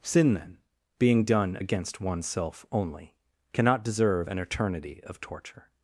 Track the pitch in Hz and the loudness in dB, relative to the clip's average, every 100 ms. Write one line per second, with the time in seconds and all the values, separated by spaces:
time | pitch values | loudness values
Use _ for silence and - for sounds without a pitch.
0 | - 170 151 95 - - _ _ _ _ | 2 4 4 2 -4 -20 _ _ _ _
1 | 123 117 107 110 95 92 95 101 87 - | 4 4 4 2 2 -4 -4 -4 -4 -6
2 | 95 87 - - 82 - - 110 90 76 | -4 -4 -4 -4 -6 -8 -4 -4 -2 -8
3 | 82 _ _ _ _ - 120 127 110 110 | -18 _ _ _ _ 0 2 2 -2 2
4 | 110 90 85 95 90 - 104 85 76 69 | 2 2 -2 -6 -6 -4 -2 -4 -8 -14
5 | - - - - - - _ _ | -16 -14 -12 -14 -16 -20 _ _